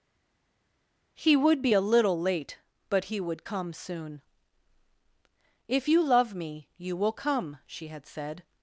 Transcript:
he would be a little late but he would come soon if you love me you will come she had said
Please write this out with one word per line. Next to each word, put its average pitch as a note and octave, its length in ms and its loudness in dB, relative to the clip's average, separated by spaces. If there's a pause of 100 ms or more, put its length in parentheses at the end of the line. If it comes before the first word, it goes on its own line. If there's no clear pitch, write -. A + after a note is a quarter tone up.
(1200)
he D#4 160 4
would C#4 280 4
be A#3+ 120 2
a G3 80 4
little G3+ 400 2
late F3 380 -4 (320)
but F#3+ 140 2
he G#3 160 -4
would E3+ 240 -4
come F3+ 320 -6
soon D#3 480 -10 (1500)
if C4 220 0
you E4 160 4
love B3 320 4
me D#3 420 -8
you F3+ 220 -6
will G#3+ 140 2
come G3 520 -4
she - 220 -12
had D#3 180 -12
said D#3 380 -8 (200)